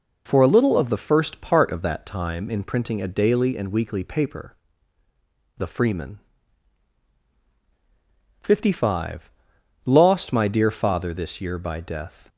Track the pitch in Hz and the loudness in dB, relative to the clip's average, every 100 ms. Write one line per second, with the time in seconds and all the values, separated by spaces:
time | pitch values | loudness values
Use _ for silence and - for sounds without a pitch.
0 | _ _ - 139 131 208 269 226 127 104 | _ _ 0 4 6 6 6 2 0 -4
1 | - 151 156 - - 165 123 85 85 76 | 2 0 0 -10 0 2 2 0 -4 -6
2 | - 98 85 85 101 107 95 123 113 107 | -8 -6 -4 -4 -4 -6 -4 -4 -4 -6
3 | 98 95 107 123 127 120 98 104 113 101 | -4 0 2 2 0 -2 -4 -2 -2 -6
4 | 90 156 147 76 - _ _ _ _ _ | -4 -4 -4 -6 -16 _ _ _ _ _
5 | _ _ _ _ _ - 92 - 120 92 | _ _ _ _ _ -10 -8 -2 -2 -2
6 | 71 101 _ _ _ _ _ _ _ _ | -8 -14 _ _ _ _ _ _ _ _
7 | _ _ _ _ _ _ _ _ _ _ | _ _ _ _ _ _ _ _ _ _
8 | _ _ _ _ - 208 208 175 110 87 | _ _ _ _ 0 2 2 0 0 0
9 | 82 80 - _ _ _ _ _ - 139 | -4 -10 -16 _ _ _ _ _ 2 6
10 | 175 190 - 123 104 110 110 - 107 90 | 6 4 -2 0 0 2 0 0 -2 -2
11 | 90 85 80 - 90 90 87 80 82 80 | -4 -6 -8 -8 -8 -6 -6 -8 -8 -10
12 | 80 - - | -10 -16 -20